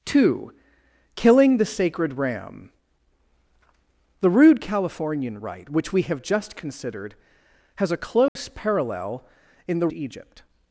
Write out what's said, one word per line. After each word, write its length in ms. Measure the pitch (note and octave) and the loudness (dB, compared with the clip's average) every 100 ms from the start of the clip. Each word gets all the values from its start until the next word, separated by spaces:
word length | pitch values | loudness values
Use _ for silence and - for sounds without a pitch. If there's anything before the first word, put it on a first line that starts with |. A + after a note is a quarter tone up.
Two, 460 | - C#4+ G#3 G2+ A2 _ _ _ _ _ _ | 2 4 4 2 -8 _ _ _ _ _ _
Killing 420 | - A#3 B3+ C4+ B3 | 2 6 6 6 4
the 80 | |
Sacred 520 | G#3+ - F3+ - D#3+ C3 | 0 0 -2 0 -4 -2
Ram 540 | C3+ A2 F#2+ G2 F#2+ _ _ _ _ _ _ _ _ _ _ _ _ _ _ _ | -4 -4 -10 -18 -20 _ _ _ _ _ _ _ _ _ _ _ _ _ _ _
THE 80 | F#3 | 2
RUDE 320 | G3 D#4 B3+ | 8 8 6
Californian 760 | - G#3 F3+ - D#3 D3+ B2+ G#2 | 0 -4 -4 -4 -6 -4 -6 -6
rite 300 | G#2 F#2 F#2+ | -10 -10 -4
which 240 | D3+ - | -4 0
we 100 | F#3+ | -2
have 180 | - D3 | -2 -6
just 340 | - G#3 - | -2 -4 -4
considered 600 | - D3+ - B2+ G2+ G#2 - _ _ _ _ _ | -12 -12 -10 -10 -10 -14 -16 _ _ _ _ _
has 160 | - F#3+ | -4 -4
a 60 | E3+ | -2
close 520 | - A3+ C#4 - - | -2 2 2 0 -16
parallel 760 | - G#3+ G3+ B2 F#2 F#2+ B2 _ _ _ _ - | -8 -2 -2 -4 -6 -8 -10 _ _ _ _ -6
in 120 | E3+ | -2
the 80 | E3+ | -2
Egypt. 500 | E3 C3+ - - - _ _ _ | -4 -10 -12 -20 -20 _ _ _